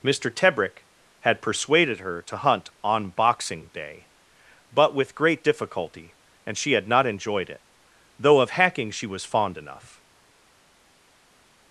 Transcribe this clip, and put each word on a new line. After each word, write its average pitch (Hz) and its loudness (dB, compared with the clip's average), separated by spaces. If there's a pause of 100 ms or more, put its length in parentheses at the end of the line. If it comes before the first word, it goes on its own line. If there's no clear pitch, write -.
Mister - 0
Tebrick 123 0 (340)
had 113 0
persuaded 131 0
her 87 -8
to - -12
hunt 117 0 (120)
on 104 -2
Boxing 98 -2
Day, 78 -16 (640)
but 147 4
with 135 -4
great 156 0
difficulty, 90 -4 (320)
and 107 -8
she - -4
had 104 0
not 127 2
enjoyed 104 -6
it 69 -18 (540)
(though 139 6
of 120 2
hacking 170 0
she - -10
was 95 -10
fond 101 -2
enough). 71 -20 (1700)